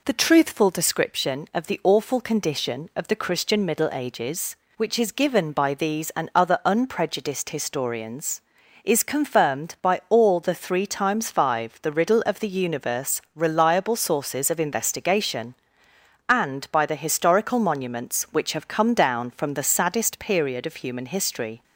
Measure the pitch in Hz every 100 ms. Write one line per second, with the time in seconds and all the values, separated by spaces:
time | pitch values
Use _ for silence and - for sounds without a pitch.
0 | - - - 330 311 - 202 175 - -
1 | - - 151 135 165 - 160 202 180 208
2 | - 254 - 226 170 143 - 123 160 -
3 | 165 214 - 175 - 214 185 156 156 135
4 | 123 - 120 170 - - _ _ 220 -
5 | 220 - 285 233 156 147 139 143 160 156
6 | 160 - 165 175 180 175 - 214 254 -
7 | 160 - 147 135 - 151 - 147 123 117
8 | 110 123 - - _ _ _ - - 233
9 | - 294 294 220 160 135 160 - 185 180
10 | _ 233 220 175 175 165 - 180 202 -
11 | 196 214 220 - 139 117 117 - 156 147
12 | 165 220 - 196 214 185 180 147 123 120
13 | 139 - _ 151 165 160 165 180 202 -
14 | - 151 - 131 143 160 151 113 - -
15 | 175 202 - 127 117 - _ _ _ _
16 | _ _ - 240 160 135 - 156 147 151
17 | 156 - 175 190 220 247 196 143 127 120
18 | 123 - - 156 - 156 - - 220 226
19 | 147 120 123 - 147 143 139 - 180 233
20 | 220 - - 185 143 123 156 - 131 123
21 | 127 185 - - 113 113 _